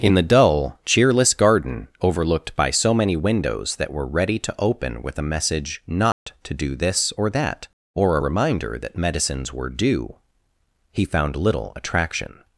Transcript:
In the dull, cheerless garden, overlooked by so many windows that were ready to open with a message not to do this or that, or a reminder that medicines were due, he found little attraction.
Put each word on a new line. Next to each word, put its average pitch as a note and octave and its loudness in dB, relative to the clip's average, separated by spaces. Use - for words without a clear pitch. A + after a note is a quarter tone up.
In G2 6
the F2+ 6
dull, E2 4
cheerless B2 4
garden, A2 2
overlooked E2 0
by C#2 0
so - 2
many G#2+ 2
windows D2+ -2
that - -6
were C#2+ -4
ready F#2+ 0
to - -6
open C2 -2
with - -6
a D2+ -2
message D#2 -4
not G2+ -2
to - -8
do C#2 -4
this - -2
or G#2+ 0
that, B2 -4
or F2+ 2
a D2 2
reminder D2 0
that - -8
medicines D2+ -2
were B1+ -6
due, C2+ -2
he G#2 0
found D2 0
little D2 -2
attraction. - -6